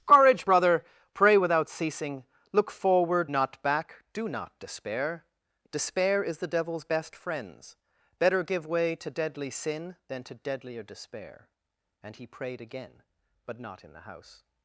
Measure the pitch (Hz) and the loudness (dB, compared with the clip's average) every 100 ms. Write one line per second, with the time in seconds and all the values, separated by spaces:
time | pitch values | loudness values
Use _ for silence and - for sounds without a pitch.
0 | - 285 269 226 - 185 180 165 - _ | 8 8 8 6 4 4 6 2 -2 _
1 | _ - 202 208 180 165 151 - 160 - | _ 4 6 6 6 2 0 -4 -6 -6
2 | 147 139 - _ _ 208 208 - 190 185 | -10 -10 -14 _ _ -2 -2 -2 2 2
3 | 170 175 156 143 135 - 139 147 - - | 2 0 0 0 -2 -2 -2 -2 -4 -20
4 | _ 208 220 120 87 _ 95 - 104 113 | _ -8 -6 -6 -10 _ -16 -12 -8 -6
5 | 147 170 _ _ _ _ _ 147 - - | -6 -8 _ _ _ _ _ -8 -6 -2
6 | 190 202 180 156 165 165 165 165 - 160 | 0 0 -2 -6 -4 -4 -4 -8 -4 -6
7 | 156 - - 151 101 62 - _ _ _ | -6 -12 -8 -8 -10 -16 -20 _ _ _
8 | _ _ 175 185 175 185 156 170 170 160 | _ _ 2 2 -2 -6 -2 -2 -2 -4
9 | 156 139 156 143 143 - 156 151 170 175 | -8 -6 -6 -6 -10 -8 -8 -8 -10 -16
10 | _ 131 127 120 143 135 123 117 104 95 | _ -12 -12 -12 -8 -8 -10 -14 -14 -18
11 | - 113 82 - _ _ _ _ _ _ | -16 -16 -16 -20 _ _ _ _ _ _
12 | 104 107 120 - 127 123 113 131 110 60 | -20 -18 -20 -12 -12 -12 -14 -16 -16 _
13 | _ _ _ _ - 120 117 95 78 76 | _ _ _ _ -16 -14 -14 -16 -20 -20
14 | 107 85 - - _ _ | -18 -20 -20 -20 _ _